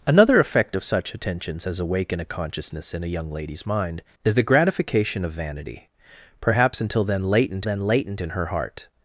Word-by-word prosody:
"Another - - +9
effect - - +2
of - - -2
such - - -2
attentions 85 -1 -6
as 90 -1 -4
awaken 90 0 -2
a 85 - -6
consciousness 80 +1 -6
in 85 0 -5
a - - -5
young 80 -2 -5
lady's 75 0 -8
mind, 100 -6 -3 0.2
is 110 - +3
the 125 - +5
gratification 135 - +3
of 85 - -4
vanity, 75 -2 -9 0.5
perhaps 125 +2 +3
until 110 0 +1
then 100 -1 -1
latent 100 0 +1
then 100 -1 -2
latent 100 -2 0
in 85 - -5
her - - -3
heart. - - -6
95 Hz, 185 wpm, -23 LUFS, 85-110 Hz, 0.5 s, Another